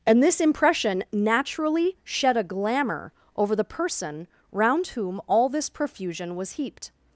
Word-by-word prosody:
And 225 +3 +7
this 340 +2 +4
impression 300 - +3
naturally 310 - +1
shed 260 -3 +2
a 225 - +2
glamour 210 +9 -2 0.2
over 210 +1 +1
the 215 - +1
person 180 - -5 0.2
round 250 - +2
whom 200 -4 -6
all 240 +3 +5
this 295 +2 -3
profusion 180 - -6
was 185 +1 -6
heaped. 290 -3 -8
230 Hz, 145 wpm, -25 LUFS, 200-305 Hz, 0.2 s, And